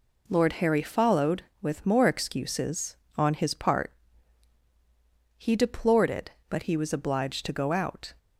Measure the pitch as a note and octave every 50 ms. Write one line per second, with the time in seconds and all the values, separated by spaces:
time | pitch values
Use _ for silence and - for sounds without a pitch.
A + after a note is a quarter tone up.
0 | _ _ _ _ _ _ F#3+ E3+ E3 D#3+ D#3+ - F#3 D#3+ D#3 D3 D3+ - - -
1 | A3+ A#3+ G3+ D3+ C#3+ D3+ F3+ F#3 - _ _ _ - D3+ D#3 - - F#3+ G#3 B3
2 | B3+ F3 - - - - - C3 C3 - - - C3 C3 E3+ - - - - _
3 | _ _ _ - D3+ D3+ D3+ - E3 D3 - _ - F#3 D3 - - - _ _
4 | _ _ _ _ _ _ _ _ _ _ _ _ _ _ _ _ _ _ _ _
5 | _ _ _ _ _ _ _ _ - - A3+ G#3 B3 A#3 - - - A3+ A3+ A3+
6 | F#3+ - - - - - - _ _ _ D#3 D#3 - - E3+ D3+ D#3 D3+ - C#3+
7 | - C#3+ C#3 C3+ C3+ C#3 - - - - C#3+ - C#3 C#3+ D#3+ F#3+ F3 - - -
8 | - - - _ _ _ _